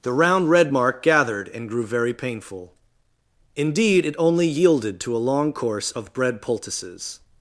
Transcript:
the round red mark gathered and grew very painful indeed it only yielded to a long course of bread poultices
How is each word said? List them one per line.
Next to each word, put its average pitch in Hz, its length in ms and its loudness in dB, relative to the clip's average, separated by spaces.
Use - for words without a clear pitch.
the 127 100 -4
round 170 360 2
red 165 240 4
mark 131 300 0
gathered 117 520 2
and 113 140 -10
grew 113 180 -4
very 120 280 -2
painful 104 600 -12
indeed 165 480 2
it 147 120 -4
only 170 300 2
yielded 143 540 2
to 120 160 -4
a - 20 -2
long 139 340 0
course 110 380 -4
of 110 220 -12
bread 127 280 -2
poultices - 760 -8